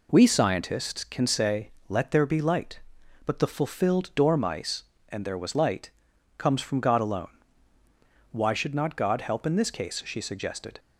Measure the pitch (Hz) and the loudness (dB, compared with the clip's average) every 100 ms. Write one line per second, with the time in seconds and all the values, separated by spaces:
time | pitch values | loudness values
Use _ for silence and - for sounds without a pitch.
0 | _ 160 240 - 104 92 - - - - | _ 8 8 6 4 2 -2 -6 -6 -10
1 | - - 123 - 107 104 107 - - 101 | -10 -2 -2 2 0 0 -6 -20 -4 -2
2 | - 156 147 156 151 175 - - - - | 2 2 2 0 0 -2 -4 -16 -18 -20
3 | - - - 139 - - 143 - 185 185 | -20 -10 -6 -2 -2 0 -4 0 2 2
4 | 180 - 143 160 95 80 - - - _ | -2 2 4 4 0 -4 -8 -10 -12 _
5 | _ 110 98 92 90 139 151 95 - _ | _ -8 -6 -6 -4 0 0 -2 -10 _
6 | _ _ _ - 151 135 - 135 123 117 | _ _ _ -2 0 0 -2 -2 2 2
7 | 107 95 80 _ _ _ _ _ _ _ | 2 -4 -8 _ _ _ _ _ _ _
8 | _ _ _ 113 107 107 147 143 156 - | _ _ _ 0 0 0 -2 -2 -4 -2
9 | 101 117 - 123 151 180 226 - 92 - | 0 0 -2 -2 0 0 0 -4 -8 -8
10 | - 110 - 101 90 - 101 - _ | -8 -8 -8 -6 -6 -8 -14 -16 _